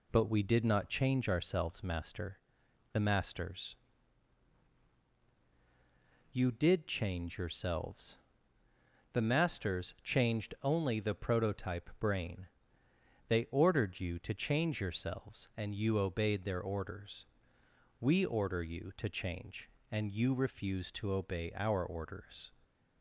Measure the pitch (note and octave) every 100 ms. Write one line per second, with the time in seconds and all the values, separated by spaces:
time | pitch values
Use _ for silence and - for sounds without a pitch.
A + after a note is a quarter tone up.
0 | _ A#2 G#2+ G#2+ G2 A2+ A2+ G#2 - -
1 | C3+ C3+ A2+ F2+ - F#2 E2+ - F2+ E2
2 | - - F#2+ F#2+ _ _ _ _ _ A2
3 | G#2 G2+ - - F2 F2 - - _ _
4 | _ _ _ _ _ _ _ _ _ _
5 | _ _ _ _ _ _ _ _ _ _
6 | _ _ _ B2 B2+ A#2+ D#3 F3+ - -
7 | G#2 F2+ E2+ - F2 - F#2 E2 E2 -
8 | - - _ _ _ _ _ _ _ _
9 | _ B2 A2+ C3 E3+ - G#2 F#2 - -
10 | - C3+ A#2+ A2+ - - C#3 E3 D3+ A2
11 | G#2 G2 - A#2 A2 - - F2 - -
12 | G#2+ G2 E2+ F2 F#2 _ _ _ _ _
13 | _ _ _ A2+ A#2+ C3+ F3 D#3+ G2+ -
14 | F2+ F2 - G#2+ - D3 E3 C#3+ F#2+ -
15 | F2+ F#2 - - - - G#2 G2+ A2 G#2+
16 | G2 F2+ G#2+ G#2 F#2 F#2 G2 G2+ F#2+ G2+
17 | G2+ - - _ _ _ _ _ _ _
18 | A#2+ F#3 F#3+ A2+ G2 F2 E2 E2+ - -
19 | G2+ - F#2 E2+ - - - _ _ G#2+
20 | G#2 G2+ B2 B2+ C3 - G2 F#2+ F#2 -
21 | G2+ F#2+ F2+ F2 E2+ - G#2+ G2 E2 E2+
22 | D#2+ - - - - _ _ _ _ _